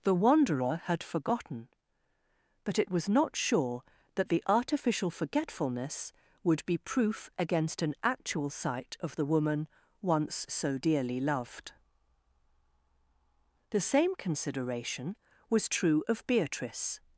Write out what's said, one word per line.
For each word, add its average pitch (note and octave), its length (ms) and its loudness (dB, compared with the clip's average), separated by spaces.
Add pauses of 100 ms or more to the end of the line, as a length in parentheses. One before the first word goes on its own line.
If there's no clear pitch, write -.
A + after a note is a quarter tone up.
The F#3+ 120 4
Wanderer F3 680 4
had E3+ 180 0
forgotten, C#3+ 640 -4 (960)
but G#3 160 0
it - 100 0
was F3+ 180 0
not A3+ 280 2
sure B2 480 0 (320)
that - 140 -2
the E3+ 180 0
artificial A3+ 640 0
forgetfulness C#3+ 1000 -4 (320)
would D#3+ 220 2
be E3+ 140 0
proof - 580 -2
against E3 460 0
an D3+ 180 0
actual E3 480 -2
sight - 500 -6
of - 160 -6
the D3 120 -2
woman D3+ 400 2 (340)
once D#3 480 0
so C3+ 300 -4
dearly B2+ 420 0
loved. C3+ 540 -4 (2000)
The G3+ 100 2
same E4+ 340 2
consideration C3 1000 -4 (320)
was A3 180 2
true D#3 400 2
of - 200 0
Beatrice. - 760 -2 (160)